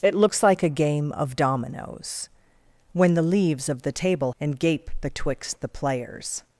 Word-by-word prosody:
It 195 0 +4
looks 210 0 +4
like 195 -4 +6
a 175 - +5
game 150 -1 0
of 135 -2 -4
dominoes, 130 -4 -3 0.6
when 180 -1 +5
the 170 - +4
leaves 165 -5 +2
of 130 -4 -4
the 140 - -1
table 165 -7 0
and 145 -2 -3
gape 160 0 0
betwixt - - -5
the - - -6
players. 130 -4 -5
150 Hz, 165 wpm, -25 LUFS, 140-180 Hz, 0.6 s, like